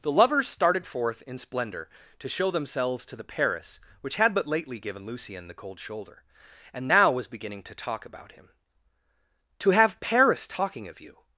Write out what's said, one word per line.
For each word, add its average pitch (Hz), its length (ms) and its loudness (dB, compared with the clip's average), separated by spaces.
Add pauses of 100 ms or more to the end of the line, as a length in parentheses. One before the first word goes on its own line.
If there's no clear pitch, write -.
The 151 100 0
lovers 247 360 4
started 180 400 2
forth 117 360 -2
in 127 140 -10
splendor 110 500 -6 (320)
to - 100 -8
show 190 200 0
themselves 131 560 -2
to - 100 -14
the 110 80 -14
Paris 101 560 -2 (220)
which 135 140 -6
had 220 180 2
but 180 140 0
lately 147 320 -4
given 98 260 -8
Lucien 101 420 -10
the 87 60 -14
cold 95 260 -12
shoulder, - 440 -12 (500)
and 131 160 -6
now 180 240 6
was 127 160 -2
beginning 101 360 -10
to - 120 -16
talk - 300 -6
about - 260 -18
him. - 180 -20 (1080)
To 196 120 6
have 214 280 6
Paris 240 480 4
talking 175 400 -4
of 82 140 -16
you! 76 180 -18 (200)